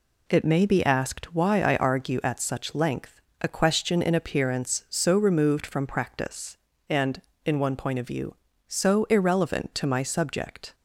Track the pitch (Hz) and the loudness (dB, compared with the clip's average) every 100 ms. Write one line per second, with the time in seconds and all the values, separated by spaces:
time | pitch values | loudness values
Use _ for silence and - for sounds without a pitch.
0 | _ _ _ 175 156 160 202 190 - 131 | _ _ _ 2 4 4 4 4 4 2
1 | 135 - - 165 180 208 160 139 131 131 | 0 -8 -6 0 2 2 2 2 2 0
2 | 131 123 127 120 - 123 - 143 160 123 | -2 -2 -2 -4 -6 -6 -6 -2 -2 -2
3 | - _ _ _ 165 - 160 - - 175 | -8 _ _ _ -8 0 2 2 0 0
4 | - 165 - 147 131 127 123 - _ - | 2 0 0 -2 0 -2 -4 -6 _ -2
5 | 170 196 208 165 151 147 - 139 139 - | 2 4 4 4 2 2 -4 -6 -4 -4
6 | 120 - - - - - _ _ _ 151 | -6 -8 -8 -8 -14 -16 _ _ _ -2
7 | 135 135 _ _ - 151 139 131 135 127 | -2 -4 _ _ -2 0 -2 -2 -4 -4
8 | 123 135 131 - _ _ _ - 196 208 | -6 -8 -8 -12 _ _ _ 0 2 2
9 | 214 214 180 185 170 - - - 147 127 | 4 4 4 2 0 -2 -4 -4 -2 0
10 | 131 - 151 - - - - _ | -2 -2 -2 -4 -8 -10 -20 _